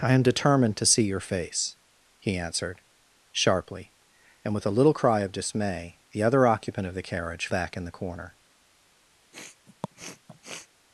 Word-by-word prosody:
"I 130 - +4
am 130 0 +6
determined 125 -3 +4
to 115 - -3
see 120 - +8
your 95 -2 -2
face," - - -3 0.4
he 95 - -3
answered, 85 -2 -5 0.5
sharply, - - 0 0.5
and 105 - -2
with 105 - -5
a 105 - 0
little 150 +6 +6
cry 120 -7 +3
of 100 -1 -4
dismay 95 -4 -5
the 105 - -3
other 130 +3 +5
occupant 105 -3 0
of 90 - -11
the 90 - -7
carriage 85 -2 -6
back 85 -4 -4
in 90 - -8
the 85 - -11
corner. 85 -3 -12
100 Hz, 150 wpm, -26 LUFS, 90-120 Hz, 0.5 s, see